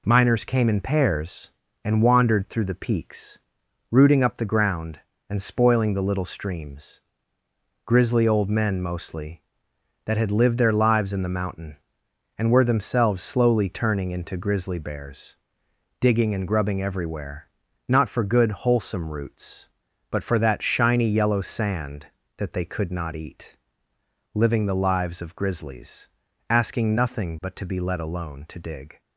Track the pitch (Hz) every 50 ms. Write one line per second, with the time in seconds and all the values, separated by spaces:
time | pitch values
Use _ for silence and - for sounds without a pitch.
0 | _ - 120 123 123 120 120 110 - - - 131 120 117 107 101 - - 147 156
1 | 139 104 82 76 78 92 - - - - _ _ _ _ _ _ _ 104 110 107
2 | 110 120 123 123 123 113 113 101 95 _ - 117 107 92 90 _ - - 110 85
3 | 78 _ - - - - - _ _ _ _ _ _ _ _ _ _ _ 113 127
4 | 139 139 147 139 127 117 _ - 117 98 110 110 107 101 90 82 82 82 78 -
5 | _ _ _ _ _ _ 101 98 - - - - 123 123 120 117 110 107 98 98
6 | 95 98 101 95 90 - - - - 101 90 82 76 73 69 69 - - - _
7 | _ _ _ _ _ _ _ _ _ _ _ _ _ _ _ _ _ - 117 127
8 | 123 113 120 117 117 113 110 107 101 98 107 110 110 104 95 92 90 87 87 85
9 | - - - 80 76 76 82 - _ _ _ _ _ _ _ _ _ _ _ _
10 | _ - 110 107 113 98 101 107 120 123 117 120 120 113 107 107 110 110 110 110
11 | 101 98 101 95 92 90 90 90 90 90 - - 82 76 71 _ _ _ _ _
12 | _ _ _ _ _ _ _ - 113 113 120 127 127 117 117 107 - - - 123
13 | 117 107 98 92 - - - 123 120 120 117 110 101 92 - - 120 110 104 98
14 | 92 92 90 90 85 - 98 90 87 101 104 95 90 95 90 85 76 76 73 71
15 | 71 69 67 - - - - _ _ _ _ _ _ _ _ _ _ _ _ _
16 | - 123 117 113 113 107 104 95 95 90 107 107 104 104 98 98 95 98 92 95
17 | 87 80 80 76 71 71 71 73 - _ _ _ _ _ _ _ _ - 127 135
18 | 131 - - 123 107 98 120 123 120 113 101 - - 123 123 120 - - - 92
19 | 82 80 76 73 71 - _ - - - - - - _ _ _ _ _ _ _
20 | _ _ - 104 - - 120 110 110 110 104 - - - - - 120 120 120 120
21 | 117 110 104 107 107 107 104 98 92 - - - 110 101 95 82 73 69 71 73
22 | - - _ _ _ _ _ _ 107 - - 92 87 - - - 101 87 90 90
23 | 85 82 78 78 80 73 - - - - _ _ _ _ _ _ _ _ _ _
24 | _ _ _ _ _ _ _ 104 113 110 117 110 107 101 95 95 95 95 92 92
25 | 90 87 87 - 87 80 - - 98 98 90 - 80 71 65 60 57 - - -
26 | - _ _ _ _ _ _ _ _ _ 117 117 117 - - 123 113 110 110 117
27 | 127 123 - - 98 85 82 78 - 92 _ - 98 87 95 90 90 92 92 82
28 | 80 80 85 87 85 78 71 69 73 - - 87 82 82 78 67 69 76 - _
29 | _ _ _